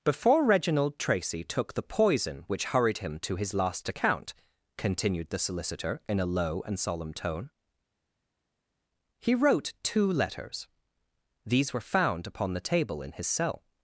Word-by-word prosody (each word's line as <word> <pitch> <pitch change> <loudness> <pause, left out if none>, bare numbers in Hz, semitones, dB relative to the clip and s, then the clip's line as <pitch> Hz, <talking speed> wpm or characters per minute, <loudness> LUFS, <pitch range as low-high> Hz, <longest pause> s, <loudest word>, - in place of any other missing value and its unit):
"Before 240 - +5
Reginald 155 - +3
Tracy 85 -2 -1
took - - -3
the - - -2
poison 70 - +2
which - - -3
hurried 115 -5 +3
him 75 0 -7
to 95 - -3
his 100 0 -3
last 95 -2 -1
account," - - 0 0.4
continued 90 -3 -1
the - - -3
solicitor - - -3
in 105 -2 +1
a 95 - +1
low 90 -1 -1
and 100 -3 -4
solemn 80 -4 -3
tone, 85 - -5 1.7
"he 240 +1 +3
wrote 285 +3 +3
two 205 -3 +3
letters. 155 -7 -2 0.8
These 130 +4 +2
were 120 - -5
found 85 - +2
upon 95 -3 -4
the 90 - -5
table 155 - 0
in 70 - -10
his - - -6
cell. - - 0
100 Hz, 150 wpm, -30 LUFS, -, 1.7 s, Before